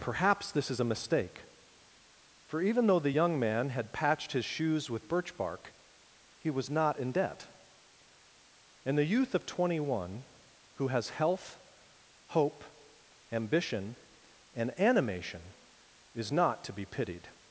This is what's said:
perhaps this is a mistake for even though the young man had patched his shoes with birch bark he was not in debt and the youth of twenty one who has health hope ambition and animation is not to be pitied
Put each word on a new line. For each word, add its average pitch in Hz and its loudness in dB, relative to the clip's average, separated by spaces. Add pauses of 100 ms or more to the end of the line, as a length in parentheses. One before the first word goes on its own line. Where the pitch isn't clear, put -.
perhaps 170 0
this 143 -2
is 123 -2
a 120 4
mistake 113 0 (1040)
for 160 -2
even 226 4
though 180 8
the 143 2
young 156 4
man 120 2
had 117 -4
patched 151 0
his 123 0
shoes 156 -2
with 117 -6
birch 175 -2
bark 90 -6 (680)
he 156 -2
was 135 -2
not 151 2
in 127 -2
debt 143 -2 (1400)
and 139 0
the 147 2
youth 233 0
of - -2
twenty 175 0
one 113 -4 (500)
who 135 -2
has 123 0
health - -2 (680)
hope 147 0 (720)
ambition 113 -2 (580)
and 117 -2
animation 104 2 (760)
is 110 -4
not 143 2
to - -10
be 101 -6
pitied 92 -6 (220)